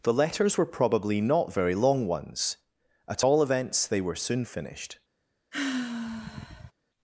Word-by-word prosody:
The 115 - +3
letters 165 - +2
were 180 - +3
probably 110 -10 0
not 150 +11 +1
very 90 -2 +1
long 130 +5 +3
ones; 75 -7 -2 0.5
at - - 0
all 145 +4 +6
events, 130 -3 +2
they 100 - -1
were 85 -3 -4
soon 120 +5 -2
finished. - - -11
125 Hz, 130 wpm, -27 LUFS, 105-150 Hz, 0.5 s, all